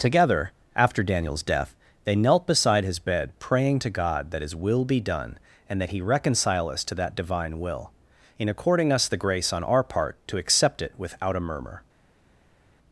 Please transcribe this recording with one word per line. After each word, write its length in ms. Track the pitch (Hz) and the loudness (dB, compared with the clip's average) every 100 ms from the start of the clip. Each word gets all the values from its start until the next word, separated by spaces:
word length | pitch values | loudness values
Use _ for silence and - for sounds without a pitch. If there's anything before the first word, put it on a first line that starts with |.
Together, 500 | 123 170 165 85 73 _ _ | 4 4 4 2 -2 _ _
after 280 | - 123 - | 2 2 2
Daniel's 400 | 98 92 82 76 | 0 0 -2 -4
death, 320 | - 73 67 _ _ _ | -2 -2 -2 _ _ _
they 100 | - | 0
knelt 320 | 101 117 170 175 | 2 4 4 4
beside 360 | 165 123 104 | 2 4 4
his 140 | 95 85 | 2 -4
bed 400 | - 87 69 - | -2 -2 -2 -10
"praying 400 | - 127 139 139 | 0 2 2 0
to 140 | 120 | -2
God 400 | 95 85 76 73 | -2 -2 -2 -4
that 100 | 82 | -6
His 140 | 76 | -6
will 280 | 82 95 123 | -4 0 0
be 160 | 127 131 | 2 0
done, 380 | 98 80 58 - _ - _ | 0 -4 -6 -14 _ -20 _
and 100 | 98 | -4
that 120 | 90 | -2
He 100 | 95 | -4
reconcile 720 | 92 143 151 117 107 92 82 | 0 0 2 2 2 0 -2
us 120 | 67 | -4
to 100 | - | -6
that 180 | 90 87 | -4 -4
Divine 460 | - 87 87 82 80 | -4 -4 -4 -4 -6
will, 320 | 87 67 - _ _ _ _ - | -6 -6 -10 _ _ _ _ -4
in 100 | 107 | -4
according 460 | 104 170 175 156 | 0 2 2 2
us 160 | 131 - | 2 0
the 80 | 90 | 0
grace 340 | 98 92 - | 0 0 -2
on 100 | 87 | -4
our 220 | - 127 | 2 0
part 340 | 127 - 71 - - | 2 -2 -2 -6 -6
to 80 | 98 | -6
accept 440 | - - 139 - | 0 2 2 0
it 120 | - - | -8 -6
without 380 | 87 - 95 | -10 -4 -2
a 60 | 95 | -2
murmur." 420 | 85 76 58 - _ _ _ _ _ _ _ _ _ _ _ | -4 -6 -8 -14 _ _ _ _ _ _ _ _ _ _ _